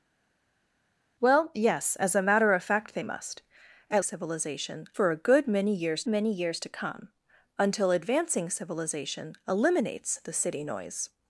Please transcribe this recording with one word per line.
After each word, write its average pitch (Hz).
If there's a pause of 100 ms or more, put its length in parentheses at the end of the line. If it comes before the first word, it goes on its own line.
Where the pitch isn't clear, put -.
(1200)
Well, 285
yes, 208
as 185
a 202
matter 208
of 180
fact 214
they 175
must, - (480)
at 202
civilization 160
for 196
a 160
good 277
many 202
years 165
many 214
years 175
to -
come, - (500)
until 202
advancing 180
civilization 160 (120)
eliminates 254
the -
city 147
noise. 101 (200)